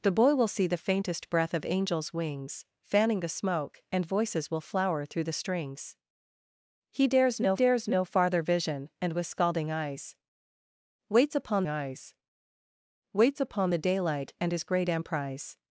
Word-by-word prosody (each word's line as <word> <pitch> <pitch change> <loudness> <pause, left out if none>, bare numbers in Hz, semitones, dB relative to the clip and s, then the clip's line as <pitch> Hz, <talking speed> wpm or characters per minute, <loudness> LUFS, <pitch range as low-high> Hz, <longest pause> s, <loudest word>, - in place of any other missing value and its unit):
The 200 - +4
Boy 240 +10 +6
will 250 -5 +4
see 200 -2 0
the 175 -1 -1
faintest 190 -3 -2
breath 165 -1 +1
of 165 - -1
angels' 175 -4 -1
wings 145 -5 -5 0.2
Fanning 215 0 +2
the 170 - -3
smoke, 170 -3 -3
and 185 -1 0
voices 190 -4 -1
will 160 - -1
flower 175 -3 -1
through 165 +3 -3
the 160 - -4
strings. 155 -5 -5 1.0
He 275 -1 +3
dares 260 -2 +4
no 190 - +3
dares 250 +1 +3
no 185 0 +2
farther 180 -2 +2
vision, 160 -4 -1
and 175 -2 -1
with 175 0 -2
scalding 170 -3 0
eyes 150 -3 -5 1.0
Waits 260 +7 +5
upon 205 -9 0
eyes 145 -3 -6 1.0
Waits 250 +8 +4
upon 195 -9 0
the 170 - +2
daylight 165 -5 -1
and 175 0 -1
his 170 -2 -1
great 185 0 0
emprise. 150 -5 -4
175 Hz, 160 wpm, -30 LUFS, 160-195 Hz, 1.0 s, Boy